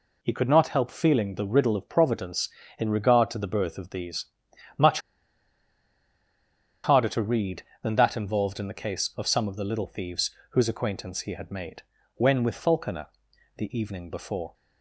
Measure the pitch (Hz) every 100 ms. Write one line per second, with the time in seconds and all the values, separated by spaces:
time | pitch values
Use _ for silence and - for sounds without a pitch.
0 | _ _ - 113 120 151 - 143 123 -
1 | 160 139 101 95 101 123 123 104 - -
2 | 160 113 90 - - - - - 110 107
3 | 113 120 113 113 98 104 90 - 87 92
4 | 87 82 - _ _ _ - - 147 -
5 | _ _ _ _ _ _ _ _ _ _
6 | _ _ _ _ _ _ _ _ - 135
7 | 113 - 104 120 98 87 - _ 110 110
8 | 117 - 101 104 101 101 98 95 110 92
9 | - - 107 120 107 98 101 117 98 -
10 | 90 87 - _ _ 131 113 - 113 95
11 | 101 92 - 90 92 98 85 - _ _
12 | _ _ 123 135 117 - - 165 - 82
13 | 73 _ _ _ _ - 107 120 104 95
14 | 85 90 - 98 85 _ _ _